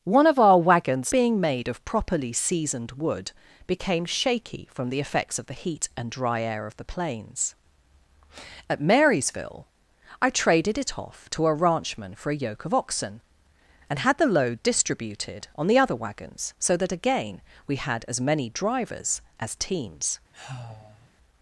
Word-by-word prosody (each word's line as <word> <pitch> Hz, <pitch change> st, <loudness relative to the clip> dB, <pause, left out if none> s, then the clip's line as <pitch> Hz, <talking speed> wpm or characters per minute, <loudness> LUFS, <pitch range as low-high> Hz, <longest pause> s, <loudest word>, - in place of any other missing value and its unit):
One 270 Hz, -, +6 dB
of 315 Hz, -5 st, +6 dB
our 200 Hz, -5 st, +10 dB
wagons 165 Hz, -8 st, +4 dB
being 240 Hz, -5 st, +3 dB
made 130 Hz, -8 st, -1 dB
of 125 Hz, -, -7 dB
properly 175 Hz, -, -2 dB
seasoned 135 Hz, -5 st, -1 dB
wood, 130 Hz, -, -4 dB, 0.4 s
became 180 Hz, -2 st, -1 dB
shaky 240 Hz, +6 st, -1 dB
from 130 Hz, -2 st, -5 dB
the 135 Hz, -, -3 dB
effects 145 Hz, -, -2 dB
of -, -, -11 dB
the 140 Hz, -, -11 dB
heat 160 Hz, +2 st, -4 dB
and 120 Hz, -3 st, -7 dB
dry 120 Hz, -1 st, -2 dB
air 110 Hz, -2 st, -4 dB
of 105 Hz, -, -13 dB
the -, -, -14 dB
plains. 125 Hz, -, -4 dB, 1.1 s
At -, -, -2 dB
Marysville 240 Hz, -, +3 dB, 0.5 s
I 255 Hz, -, +4 dB
traded 205 Hz, -3 st, +3 dB
it 275 Hz, -3 st, -3 dB
off -, -, -13 dB
to 160 Hz, -1 st, 0 dB
a 160 Hz, -, +4 dB
ranchman 150 Hz, -, 0 dB
for 145 Hz, -, -4 dB
a -, -, -2 dB
yoke 115 Hz, -7 st, -7 dB
of -, -, -3 dB
oxen 260 Hz, -, -1 dB, 0.7 s
and -, -, -3 dB
had -, -, +3 dB
the 335 Hz, -, +5 dB
load 125 Hz, -, +2 dB
distributed 115 Hz, -, -1 dB
on 150 Hz, +5 st, -3 dB
the 235 Hz, +4 st, +7 dB
other 265 Hz, -1 st, +4 dB
wagons -, -, -8 dB
so 180 Hz, -, +3 dB
that 185 Hz, +1 st, -2 dB
again 185 Hz, -, -2 dB, 0.3 s
we 140 Hz, -, -1 dB
had 115 Hz, -3 st, -4 dB
as 125 Hz, 0 st, -2 dB
many 140 Hz, -2 st, 0 dB
drivers 210 Hz, -, -2 dB, 0.2 s
as -, -, -6 dB
teams. -, -, -3 dB
155 Hz, 160 wpm, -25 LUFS, 120-200 Hz, 1.1 s, our